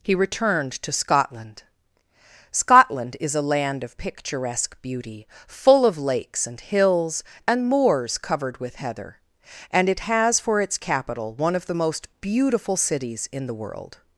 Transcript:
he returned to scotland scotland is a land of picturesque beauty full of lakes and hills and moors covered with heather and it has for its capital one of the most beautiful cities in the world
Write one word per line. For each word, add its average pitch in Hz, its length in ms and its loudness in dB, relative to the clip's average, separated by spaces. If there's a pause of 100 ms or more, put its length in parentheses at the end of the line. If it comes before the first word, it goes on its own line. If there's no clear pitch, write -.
he 196 140 2
returned 185 580 0
to - 180 -8
scotland 117 720 0 (880)
scotland 135 680 4
is 143 140 -4
a 151 80 2
land 143 420 0
of - 160 -12
picturesque - 840 -6
beauty 123 460 -10 (200)
full 269 380 6
of 185 120 2
lakes 135 500 -4
and 120 120 -12
hills 180 640 2 (240)
and 247 200 2
moors 220 500 2
covered 143 420 -4
with 123 180 -8
heather - 420 -10 (520)
and 185 180 4
it 185 120 0
has 226 380 0
for 208 220 0
its 196 160 -4
capital 120 580 -4
one 160 200 0
of 175 120 -4
the 180 80 -4
most 160 320 -2 (140)
beautiful 226 540 0
cities 131 560 -4
in 135 160 -6
the 120 60 -6
world 95 460 -12 (200)